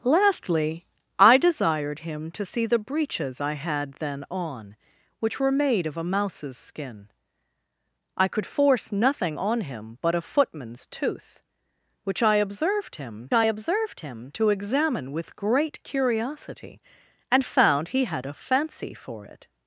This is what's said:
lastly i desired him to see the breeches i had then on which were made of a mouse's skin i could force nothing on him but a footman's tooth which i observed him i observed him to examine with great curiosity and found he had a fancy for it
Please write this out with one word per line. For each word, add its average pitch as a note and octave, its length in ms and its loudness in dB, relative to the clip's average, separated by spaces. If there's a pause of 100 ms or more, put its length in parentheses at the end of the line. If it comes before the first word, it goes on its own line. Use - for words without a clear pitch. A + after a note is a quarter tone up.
lastly F#3 840 2 (320)
i A3+ 180 10
desired D#3+ 600 2
him D#3 320 -6
to G#3 120 -6
see A3+ 220 -2
the A3+ 140 2
breeches G#3+ 600 -4
i C#3+ 140 0
had D3 420 -2
then C#3+ 360 -4
on C3 440 -6 (440)
which A3 200 -2
were C4+ 120 2
made C4+ 340 2
of D3+ 100 -4
a E3 80 -2
mouse's F#3 540 -2
skin G#2+ 520 -10 (1080)
i F#3+ 100 4
could G3 200 -4
force C#4 440 2
nothing G3 460 0
on A3 240 -2
him A#2 400 -8
but E3 140 2
a E3+ 60 0
footman's C3 640 -2
tooth - 560 -6 (600)
which G3 200 0
i G#3+ 140 4
observed D4 580 0
him A#2+ 380 -10
i A3+ 140 4
observed C4+ 540 -2
him B2+ 340 -10
to G#3+ 160 2
examine G3+ 600 0
with D#3+ 240 -6
great B3+ 480 -2
curiosity B3+ 960 -4 (520)
and C4+ 120 4
found E3 440 4
he C4 160 0
had D#3+ 200 -4
a C#3+ 80 -6
fancy - 600 -4
for A2 320 -12
it - 220 -20 (180)